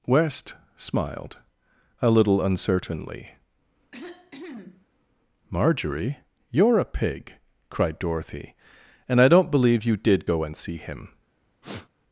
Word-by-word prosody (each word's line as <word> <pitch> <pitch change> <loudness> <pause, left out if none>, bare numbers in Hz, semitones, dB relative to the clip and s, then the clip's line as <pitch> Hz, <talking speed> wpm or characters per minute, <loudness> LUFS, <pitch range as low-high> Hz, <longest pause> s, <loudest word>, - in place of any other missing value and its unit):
West 145 +3 +1 0.2
smiled - - -5 0.6
a 120 - +3
little 105 -3 +4
uncertainly. 90 -3 -3 2.1
"Marjorie, 80 - -2 0.3
you're 205 - +4
a - - -1
pig," - - -6 0.4
cried 80 0 -2
Dorothy, 80 -3 -7 0.5
"and 125 -1 +2
I 130 - +9
don't 175 +2 +5
believe 120 -5 +3
you 115 -3 0
did 100 -2 +1
go 80 -2 -1
and 75 0 -8
see 85 +1 -5
him." 75 - -14
110 Hz, 105 wpm, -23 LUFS, 85-130 Hz, 2.1 s, I